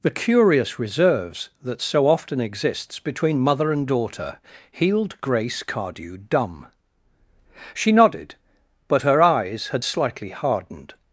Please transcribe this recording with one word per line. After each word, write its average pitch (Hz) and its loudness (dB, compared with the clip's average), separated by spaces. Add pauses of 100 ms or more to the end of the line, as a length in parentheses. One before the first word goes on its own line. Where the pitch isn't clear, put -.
The 160 2
curious 202 2
reserves 110 0 (120)
that 123 -8
so 139 2
often 151 0
exists - -4
between 156 -2
mother 143 2
and 143 -2
daughter 113 -4 (320)
healed 202 0
Grace 120 -2
Cardew 90 -8
dumb. 98 -2 (1080)
She - 0
nodded, 214 4 (540)
but 139 2
her 143 4
eyes 113 2
had 123 -4
slightly 120 -4
hardened. 92 -6 (200)